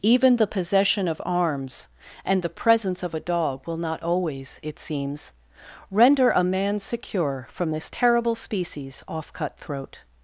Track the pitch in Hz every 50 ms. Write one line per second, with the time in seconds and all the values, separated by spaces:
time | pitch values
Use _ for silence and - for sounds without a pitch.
0 | - 220 233 247 262 254 247 233 220 - - 208 175 - 202 196 196 - - 220
1 | 190 175 156 - - 185 180 175 175 160 143 135 135 135 - - - _ _ _
2 | - - - - - - 196 190 170 170 - - - 226 226 220 - 190 180 -
3 | - 170 160 156 - - 175 170 165 143 131 135 _ 170 165 165 170 160 160 -
4 | - 170 175 185 180 165 139 135 135 - - - - 151 151 - - - 156 143
5 | 139 139 143 151 - - _ _ _ _ _ - - - - - - _ 190 202
6 | 233 269 285 269 254 247 - 185 180 180 185 190 196 202 208 208 - - - 226
7 | - - - 190 165 143 135 131 127 - - - 180 160 151 156 - - - -
8 | 247 240 240 240 226 233 233 - - - 220 190 175 - - 151 135 135 - -
9 | - - 170 160 160 - - - 160 - - - - - 143 139 135 - - -
10 | - _ _ _